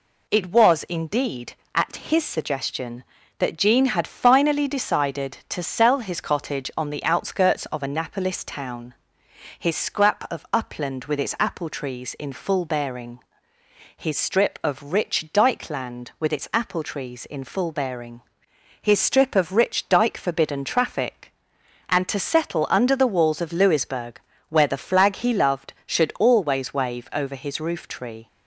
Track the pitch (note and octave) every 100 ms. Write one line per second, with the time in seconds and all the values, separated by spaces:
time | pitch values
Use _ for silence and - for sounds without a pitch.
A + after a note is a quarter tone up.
0 | _ _ _ G#3+ F#3 G#3 G#3 D#3+ - E3+
1 | D#3+ A3+ C4 B2+ A#2+ - _ D#3+ - -
2 | - E4 - - - C3+ - - B2 A#2+
3 | - _ _ _ F3+ E3 G3+ A#3+ C4+ F3+
4 | D#3+ - A#3+ C4 D4 D4 C#4+ C#4 - D#3+
5 | C#3+ C#3 C3+ - _ - E3+ - A#3 C4+
6 | G3+ F3 - D3 - C#3 C3+ - D3 D3+
7 | D3+ E3 - - F#3 - - D3+ C#3 D3+
8 | E3 - F#3 - - - C3 B2 A#2+ _
9 | _ _ _ - - - E3+ - - -
10 | G3+ - - E3 - A#3 - - C#3 C3
11 | C3+ C#3+ B2 - G3+ - D#3+ - C#3 B2+
12 | B2 - C#3+ C3 - F#3+ D#3+ D3+ C#3+ B2
13 | A#2+ A#2+ _ _ _ _ _ _ - _
14 | D#3+ D3 - F#3+ G3+ - D3+ C3+ C#3+ F#3
15 | - - D#3 G3+ B3 - - C#3+ B2+ B2
16 | A#2+ _ D#3 C#3 - A3+ - E3+ D3 C#3+
17 | B2+ B2 - C#3 C3 - E3+ C#3+ C3+ B2
18 | A#2+ A#2+ _ _ _ _ _ _ - G#3
19 | - C4 C4 G3+ E3+ G3 - - - F3+
20 | A#3 - - D#3 D#3 C#3 C#3 - D3 -
21 | B2 _ - _ _ _ _ _ - F3+
22 | F3+ G3+ - D#4+ D#4 E3+ D3+ F#3+ B3 C4
23 | B3+ F#3+ D#3+ D#3 D#3+ E3 G3 D3+ - B2+
24 | A#2+ - _ _ _ D#3 C#3+ C3+ - F#3
25 | G3+ G3 B3 A3+ C#3 C3+ - _ - -
26 | D#3 - A#3 A#3 D3 C3+ C3 C#3+ B2+ B2
27 | - - C#3 C3+ D3 C3+ D#3+ F3 - -
28 | B2 A2+ A2+ _